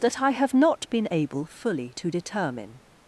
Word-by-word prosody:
"That 240 +1 +2
I 270 +1 +4
have 270 +1 +1
not 300 +4 +5
been 230 -3 0
able 150 -3 -1
fully 155 - -5
to 170 +6 -5
determine. 160 - -5
175 Hz, 175 wpm, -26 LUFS, -, -, not